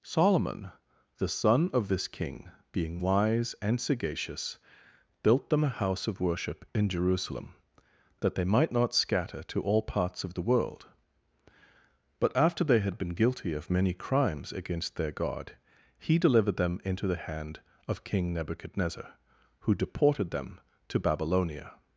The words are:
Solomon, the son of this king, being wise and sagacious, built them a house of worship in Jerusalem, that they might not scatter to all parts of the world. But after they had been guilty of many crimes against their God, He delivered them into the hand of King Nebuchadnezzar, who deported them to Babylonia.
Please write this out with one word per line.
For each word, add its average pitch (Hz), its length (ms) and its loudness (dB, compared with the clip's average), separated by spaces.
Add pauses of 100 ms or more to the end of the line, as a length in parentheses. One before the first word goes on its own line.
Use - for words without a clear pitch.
Solomon, 110 680 2 (460)
the 92 100 0
son 123 460 2
of 113 140 0
this 98 200 -2
king, - 420 -8 (220)
being 85 300 -2
wise 107 640 2
and 110 200 0
sagacious, 78 760 -4 (680)
built 120 260 4
them 151 120 2
a 139 160 0
house 95 300 0
of 95 140 -4
worship - 520 -2
in 104 140 2
Jerusalem, 90 640 0 (680)
that 98 140 0
they 90 100 0
might 110 260 2
not 120 220 0
scatter - 500 -2
to - 180 -4
all 104 200 2
parts - 420 -2
of 90 120 -8
the 87 60 -2
world. 98 460 -2 (1300)
But - 180 0
after 165 280 2
they 131 160 6
had 98 180 0
been 87 160 -4
guilty 110 380 2
of 76 180 -6
many 92 220 4
crimes 107 640 -2
against 87 420 -6
their 78 160 -2
God, - 460 -6 (400)
He 160 200 0
delivered 113 380 4
them 87 300 0
into 95 200 -2
the 90 120 0
hand 78 420 -8 (260)
of - 200 -4
King 90 260 0
Nebuchadnezzar, 85 840 -4 (420)
who 107 160 2
deported 104 560 0
them 67 300 -8 (300)
to 107 100 -2
Babylonia. 80 800 0 (200)